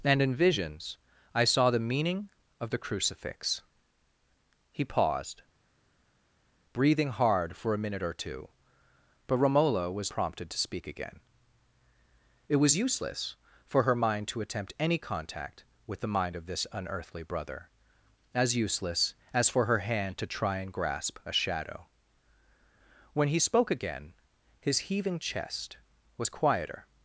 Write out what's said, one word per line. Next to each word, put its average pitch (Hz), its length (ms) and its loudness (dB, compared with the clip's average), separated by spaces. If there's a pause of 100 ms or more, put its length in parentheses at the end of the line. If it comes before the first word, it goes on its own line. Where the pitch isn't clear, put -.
And 139 180 4
in 135 140 2
visions 110 600 0 (360)
I 120 100 4
saw 127 260 6
the 120 100 4
meaning 156 500 -2 (300)
of 113 120 -4
the 120 80 -2
Crucifix." - 800 -4 (1080)
He 143 140 -2
paused, 76 580 0 (1300)
breathing 147 360 4
hard 101 460 2
for 110 180 0
a 104 60 0
minute 101 240 -4
or 85 100 -2
two: 67 360 -8 (760)
but 131 120 2
Romola 139 540 4
was 101 220 -6
prompted 87 420 -4
to - 80 -6
speak - 300 -6
again. - 320 -10 (1300)
It 147 80 4
was 143 180 6
useless - 600 -4 (320)
for 135 140 4
her 120 120 4
mind 107 340 0
to 117 120 -6
attempt 101 400 -6
any 165 160 2
contact - 680 -8 (240)
with 101 140 -6
the 110 100 -2
mind 90 240 0
of 85 120 -8
this 90 260 -4
unearthly 92 500 -6
brother: 80 460 -6 (680)
as 123 220 2
useless 95 580 0 (180)
as 120 160 4
for 120 180 4
her 113 120 4
hand 98 380 -2
to 101 100 -4
try 95 300 -2
and 95 160 -6
grasp 76 520 -4
a 82 60 -8
shadow. - 560 -4 (1300)
When 147 160 2
he 160 100 2
spoke 233 320 4
again 80 420 -4 (460)
his - 200 0
heaving 190 420 -4
chest - 560 -8 (400)
was 117 120 -2
quieter. - 600 0 (160)